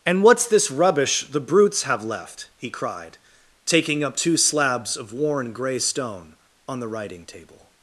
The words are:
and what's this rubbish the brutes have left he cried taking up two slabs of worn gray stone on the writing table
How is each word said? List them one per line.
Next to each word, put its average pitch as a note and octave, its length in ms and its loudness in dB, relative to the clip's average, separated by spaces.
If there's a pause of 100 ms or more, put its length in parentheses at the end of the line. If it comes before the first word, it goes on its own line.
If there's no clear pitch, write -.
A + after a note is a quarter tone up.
and F#3 200 2
what's A#3 240 8
this G#3 240 2
rubbish C#3+ 580 2
the D3 120 -2
brutes F3+ 420 4
have A#2+ 200 -2
left G#2 540 -10
he A#2+ 140 -10
cried F2+ 480 -10 (480)
taking D3+ 360 2
up C3+ 140 -4
two E3 220 0
slabs C3+ 600 0
of A2+ 160 -12
worn C3+ 400 -4
gray B2+ 280 -4
stone F#2+ 560 -6 (320)
on C3+ 100 -8
the A#2 80 -8
writing G2+ 380 -10
table - 480 -20 (100)